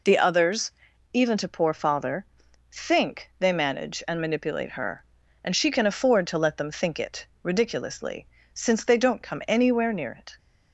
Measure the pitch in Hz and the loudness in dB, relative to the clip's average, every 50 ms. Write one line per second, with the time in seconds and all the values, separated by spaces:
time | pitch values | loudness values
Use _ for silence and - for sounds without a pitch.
0 | _ 202 196 - - 180 165 175 170 170 202 220 - - _ _ _ _ _ _ | _ 4 4 6 4 4 6 4 4 4 2 -2 -6 -8 _ _ _ _ _ _
1 | _ _ - 247 254 233 220 202 - 175 - - 170 156 156 - - 156 147 143 | _ _ 2 2 2 2 2 -2 -2 -6 -2 0 0 0 0 0 0 0 0 0
2 | - 131 139 185 - _ _ _ _ _ _ _ _ _ - - - - 330 339 | 0 -4 -4 -4 -8 _ _ _ _ _ _ _ _ _ -18 -16 0 2 2 2
3 | 226 147 - - - _ _ _ 180 185 180 165 147 139 135 - 156 151 - - | 2 0 -4 -12 -18 _ _ _ 0 2 2 2 0 0 -2 -4 -8 -10 -10 -10
4 | - - 170 165 160 160 156 147 - 156 - - - - - 135 120 98 - - | -8 -6 -4 -4 -2 -2 -4 -4 -4 -4 -4 -4 -6 -8 -8 -6 -6 -6 -6 -10
5 | _ _ _ _ _ _ _ _ - 185 185 - - 311 277 262 220 202 190 - | _ _ _ _ _ _ _ _ -6 -4 -2 0 0 0 0 2 0 0 0 2
6 | - 262 240 202 175 - - 160 160 156 - - 147 151 147 - - 175 147 - | 2 4 4 4 2 0 0 0 0 0 0 -2 -8 -8 -4 -4 -4 -4 -4 -6
7 | 107 - - - - _ _ _ _ 170 180 202 233 226 - 135 - - - - | -8 -8 -10 -16 -18 _ _ _ _ -2 0 0 0 0 -2 -6 -6 -8 -10 -8
8 | - - - - - _ _ _ _ _ _ - - - 226 220 - - 240 233 | -8 -8 -10 -10 -14 _ _ _ _ _ _ -4 0 0 0 2 4 2 4 4
9 | 247 254 220 - - - 156 143 - - 214 233 247 254 247 233 233 233 220 175 | 4 0 0 -2 -8 -10 -8 -8 -2 0 2 4 4 4 4 2 0 0 -2 -4
10 | 139 113 107 - _ - - _ _ _ _ _ _ _ | -6 -6 -8 -12 _ -20 -20 _ _ _ _ _ _ _